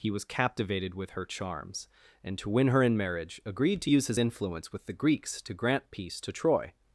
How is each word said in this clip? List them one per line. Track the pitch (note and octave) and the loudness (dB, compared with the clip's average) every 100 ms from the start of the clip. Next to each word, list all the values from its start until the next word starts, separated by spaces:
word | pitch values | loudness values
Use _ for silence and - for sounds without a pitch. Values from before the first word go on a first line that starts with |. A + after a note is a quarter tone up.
He | A2 | -2
was | G2+ | -4
captivated | - - B2+ - G2 G2 F#2 | -4 0 0 0 -2 -2 -2
with | F#2 F#2+ | -6 -8
her | - F#2 | -8 -8
charms, | - F#2+ D#2+ F#2 - - _ - _ | -6 -6 -6 -8 -12 -14 _ -20 _
and | - F#2+ | -8 -6
to | G#2 | 0
win | A2 C3 | 4 6
her | C3 | 6
in | B2+ A2 | 6 4
marriage | F#2+ E2+ E2 - | 2 -2 -6 -10
agreed | A2 F#2 D3+ G3+ | -10 0 0 2
to | - | 4
use | C#3+ C3 | 4 4
his | A#2 | 2
influence | A#2 - G2 E2 - | 2 0 -4 -4 -8
with | G2 | -12
the | - | -10
Greeks | F#2 D3+ D3 - - | 0 2 2 -2 -10
to | - | -10
grant | F#2 A#2 C3+ _ | -4 0 0 _
peace | - F2+ - | -12 -10 -10
to | - | -10
Troy. | - E3 C3 - _ _ | -2 2 2 0 _ _